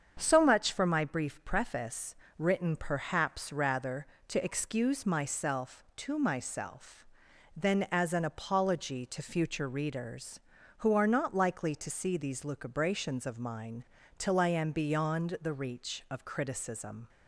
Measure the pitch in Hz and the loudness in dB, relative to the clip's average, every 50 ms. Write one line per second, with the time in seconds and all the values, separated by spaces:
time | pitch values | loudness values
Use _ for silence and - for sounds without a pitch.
0 | _ - _ - - - 330 320 320 285 226 208 - - - - 190 180 165 156 | _ -18 _ -4 4 6 8 8 10 8 6 6 4 -2 2 2 2 4 4 2
1 | 156 151 - 165 151 139 - - _ - - 196 233 - - 123 117 113 - - | 2 0 0 -2 -2 -2 -4 -10 _ 0 0 0 0 0 -4 -6 -6 -6 -6 -8
2 | - - - - - - _ - 151 175 190 175 180 170 156 - - - 147 135 | -8 -10 -12 -16 -20 -20 _ 0 2 2 2 2 2 -2 -2 -2 -2 -2 -2 -2
3 | - - - 175 156 139 - - - - 147 143 143 139 131 131 131 131 127 139 | -2 0 2 2 2 2 0 -10 -10 -6 -2 0 2 2 2 0 -2 -4 -6 -6
4 | 151 - - _ - - - - - - - - - - - 220 233 262 277 - | -8 -12 -20 _ -16 -2 -2 0 0 0 -2 -4 -4 -2 0 0 2 2 0 0
5 | - 202 170 151 143 135 - - - 151 135 131 127 - - - - - _ - | 0 0 0 0 0 -2 -4 -2 0 0 -2 -2 -4 -8 -12 -20 -20 -20 _ -12
6 | - - 294 311 285 190 139 127 - - - - 104 - - 135 - - - - | -6 -4 0 2 2 2 2 0 -4 -6 -6 -6 -6 -6 -10 -16 -20 -20 -20 -20
7 | - - - - - - - - - - - 160 151 196 196 196 196 - - 175 | -20 -20 -20 -20 -20 -20 -20 -20 -20 -16 -10 -2 0 2 2 2 2 2 2 0
8 | 175 160 180 170 165 151 - - - - 196 190 190 190 180 - - - 135 127 | 2 2 0 0 0 -2 -4 -8 -4 2 2 4 4 4 2 0 -2 -6 -6 -6
9 | 123 - - - - - - 180 165 - - - 151 131 123 139 147 151 135 131 | -6 -8 -8 -10 -10 -4 0 0 0 0 0 -4 -4 -4 -2 -2 -2 -2 -4 -4
10 | 120 113 117 123 - - - - _ - - - - - - - - 220 214 208 | -8 -8 -10 -12 -12 -14 -16 -16 _ -20 -20 -20 -20 -20 -14 0 2 4 6 6
11 | 208 208 214 160 165 - - 190 190 180 175 - - 160 147 - - 151 - - | 6 6 4 4 2 0 2 2 2 2 2 0 -2 -2 -2 -2 -6 -8 -6 -4
12 | - 190 180 160 147 139 131 - - 147 139 - - 120 - 143 156 175 202 - | -2 -2 -2 0 -2 -4 -6 -4 -6 -6 -6 -6 -8 -6 -2 0 0 0 0 -2
13 | - 165 135 127 - 135 113 117 123 120 113 110 110 113 113 117 123 _ - - | -2 -2 -4 -2 -4 -6 -6 -4 -6 -6 -6 -6 -8 -8 -10 -10 -12 _ -20 -20
14 | - - - - - 202 190 185 180 175 170 165 156 156 147 165 151 147 151 156 | -20 -20 -12 -4 0 2 4 4 4 4 2 2 0 0 0 0 0 2 2 2
15 | 156 156 160 165 170 170 180 - 156 165 151 135 139 127 123 - - - - - | 2 0 0 0 -2 -2 -4 -4 -4 -6 -4 -4 -6 -6 -6 -8 -10 -10 -10 -10
16 | - _ 135 127 - - - - 143 131 127 - - - 113 - - 107 107 110 | -8 _ -10 -10 -8 -8 -4 -4 -4 -2 -4 -6 -6 -8 -8 -8 -10 -10 -10 -12
17 | 117 - _ _ _ | -14 -16 _ _ _